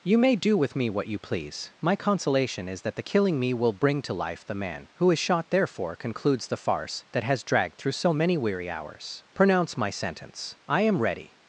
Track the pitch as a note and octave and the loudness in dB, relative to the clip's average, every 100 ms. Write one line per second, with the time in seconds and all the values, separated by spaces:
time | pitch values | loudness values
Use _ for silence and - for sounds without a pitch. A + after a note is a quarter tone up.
0 | F3 A#3 C4 A3 G#3+ G3+ C#3 C#3+ A#2+ G2+ | 4 4 6 4 4 4 2 2 0 0
1 | G2+ G#2 - G2+ D2 - - _ D#3+ G3+ | -2 -6 -2 -4 -4 -10 -14 _ 0 2
2 | G#3 G3 - C3+ B2+ - F2+ F#2 A2 - | 2 0 2 2 0 -4 -6 -4 -6 -6
3 | - G3 G3+ D3 B2+ A#2+ A#2 F#2+ C#3 C#3+ | 0 2 2 2 0 2 0 2 0 0
4 | - F#2+ E2+ E2+ - G2+ F#2+ D2 C#2 _ | -4 -4 -4 -6 -8 -6 -6 -8 -14 _
5 | F3+ E3 - F3 - F#3 E3+ - F2 E2+ | 2 2 0 -2 0 0 0 -4 -6 -6
6 | A#2+ - D3 C3 - A2+ - F2 D#2 - | -8 0 0 0 -2 -4 -2 -2 -4 -12
7 | - B2+ A2+ C3+ - A#2+ F2+ - C3+ - | -4 -4 0 -2 2 0 0 -4 -6 0
8 | F3 D3+ E3+ E3+ A2+ F#2 F2 D#2+ D#2 - | 0 2 2 2 0 -2 -6 -8 -10 -14
9 | - - _ - G3 F#3 E3+ - G2+ - | -16 -16 _ 2 4 6 2 -2 -2 -2
10 | F#2+ D#2 - - - - - D3+ A3 F3 | -6 -6 -14 -14 -14 -16 -2 0 2 2
11 | A2 E2+ - _ | 0 -2 -10 _